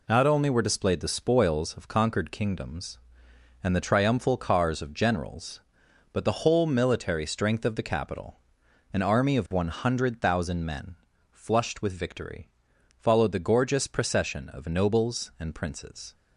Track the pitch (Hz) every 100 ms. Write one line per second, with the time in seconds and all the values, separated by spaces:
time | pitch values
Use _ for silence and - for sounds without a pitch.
0 | - 117 139 147 143 120 104 - 101 85
1 | 80 - - 127 92 78 82 - - 110
2 | 113 107 82 - 104 87 64 82 - -
3 | - - - - _ _ 92 87 - 104
4 | 101 123 135 127 - 92 82 78 73 76
5 | 110 101 57 - - - _ _ _ _
6 | _ 98 101 - 160 165 165 123 127 120
7 | - 82 78 - 104 110 123 110 - 80
8 | - - 50 - _ _ _ _ _ 95
9 | 95 113 139 135 90 92 85 - 123 123
10 | 127 113 95 90 87 87 82 71 - -
11 | _ _ _ _ - 110 113 - 104 92
12 | 87 - 78 - - _ _ _ _ _
13 | 117 113 110 95 85 117 135 139 - -
14 | 120 104 82 76 67 - 82 82 101 113
15 | 117 120 - _ 80 - 82 69 - -
16 | - _ _